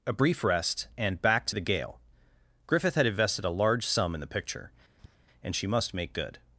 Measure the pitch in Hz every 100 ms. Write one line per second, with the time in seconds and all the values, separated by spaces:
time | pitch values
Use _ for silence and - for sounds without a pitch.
0 | - 113 143 170 107 85 - - - -
1 | 104 90 110 113 - 104 85 90 60 -
2 | - _ _ _ _ _ - 165 180 156
3 | 120 101 104 - 92 87 107 117 - -
4 | 90 80 71 104 - - - _ _ _
5 | - _ _ _ - - 98 117 - 92
6 | 85 - 73 - _